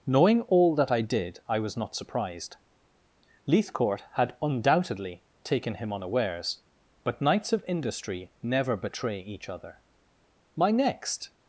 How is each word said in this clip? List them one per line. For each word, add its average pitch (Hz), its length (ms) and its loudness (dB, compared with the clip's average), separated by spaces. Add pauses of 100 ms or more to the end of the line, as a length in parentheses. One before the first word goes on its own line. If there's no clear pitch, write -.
Knowing 175 360 6
all 175 320 4
that 139 160 2
I 120 120 4
did, 101 460 -2
I 110 120 0
was 107 160 -4
not 107 180 -6
surprised. 95 600 -8 (920)
Leithcourt 135 580 2 (100)
had 123 280 0
undoubtedly 127 840 0 (200)
taken 120 320 -2
him 107 160 -6
unawares, 95 680 -4 (440)
but 120 180 -4
knights 175 300 0
of 220 160 -2
industry 110 640 -6 (100)
never 123 340 0
betray 104 440 -6
each 98 300 -12
other. 90 320 -14 (760)
My 185 160 2
next - 600 -2 (160)